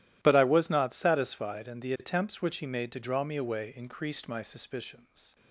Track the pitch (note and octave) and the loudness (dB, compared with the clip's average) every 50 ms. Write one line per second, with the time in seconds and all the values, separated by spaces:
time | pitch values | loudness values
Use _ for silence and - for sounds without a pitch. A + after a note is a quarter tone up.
0 | _ _ _ _ _ D3+ C#3 C#3 C3+ B2+ D3 E3 D#3+ - E3 D3 C3+ B2 - - | _ _ _ _ _ 8 8 8 8 8 6 4 4 4 2 2 2 0 -2 2
1 | - F3 D#3+ C#3+ B2+ - - - A2+ G#2 G2+ G#2 A2 A#2+ A#2+ A#2+ B2 B2+ C3 - | 4 4 4 4 2 0 0 -2 -6 -6 -6 -8 -10 -10 -10 -8 -4 -4 -4 -4
2 | - - - F3 F#3+ G#3+ - - - E3+ - - D3+ C3+ B2+ A#2+ A#2+ B2 - C3 | -4 -2 -2 -2 -2 -2 -6 -4 -4 -4 -4 -4 -6 -4 -4 -4 -4 -4 -6 -8
3 | A#2 B2 B2+ C3+ C#3+ D3+ D3+ C#3+ B2+ A#2 A2+ G#2+ G#2+ G#2+ - A#2+ A#2+ B2 - - | -4 -2 -2 -2 -2 -2 -2 -4 -2 -2 -2 -4 -4 -6 -10 -12 -12 -12 -8 -8
4 | D#3 D3+ C#3+ - - - A#2+ A2+ G#2 - - A2+ - - - B2 - - - - | -6 -6 -6 -6 -8 -6 -6 -6 -6 -8 -10 -10 -10 -8 -8 -8 -8 -8 -14 -16
5 | _ _ _ - - - _ _ _ _ | _ _ _ -16 -16 -16 _ _ _ _